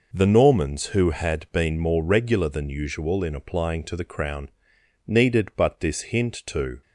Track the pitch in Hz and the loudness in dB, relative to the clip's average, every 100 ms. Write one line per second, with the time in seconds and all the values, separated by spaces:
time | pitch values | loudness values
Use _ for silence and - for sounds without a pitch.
0 | _ - 98 110 143 120 69 71 - 101 | _ 2 6 8 8 6 0 -6 -2 2
1 | 90 67 85 78 - 87 82 80 82 82 | 2 2 -2 -4 -4 -2 0 0 0 0
2 | 80 107 120 110 80 76 73 69 73 - | 2 0 2 0 0 -4 -6 -6 -6 -6
3 | 78 98 85 71 - 90 82 82 78 87 | -4 -4 -4 -8 -6 -4 -4 -4 -8 -10
4 | 85 - 76 71 69 _ _ _ _ _ | -10 -6 -6 -6 -12 _ _ _ _ _
5 | - 107 123 117 101 - 80 _ 85 - | 0 2 4 2 -2 0 -2 _ -4 -4
6 | - 113 120 - - 80 65 60 _ | -4 -2 -2 -6 -8 -6 -6 -8 _